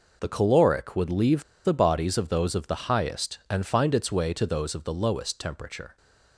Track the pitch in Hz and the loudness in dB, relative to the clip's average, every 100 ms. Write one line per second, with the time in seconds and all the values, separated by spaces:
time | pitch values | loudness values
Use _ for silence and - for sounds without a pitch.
0 | _ _ - - 104 139 139 73 - - | _ _ -8 0 4 6 6 2 -2 -4
1 | 90 90 117 151 - _ - 147 90 80 | 0 2 2 2 -2 _ -2 4 4 4
2 | 85 92 85 85 87 90 78 78 - 120 | 0 -2 0 0 0 -2 -4 -6 -2 -2
3 | 73 - - - _ 98 95 117 151 131 | -2 -6 -10 -10 _ -4 0 0 2 0
4 | - 95 82 82 90 78 76 80 80 82 | 0 -2 -2 -2 -2 -2 -4 -6 -6 -2
5 | 113 80 - - - 76 - - - _ | -2 -2 -6 -8 -8 -10 -14 -14 -16 _
6 | _ _ _ | _ _ _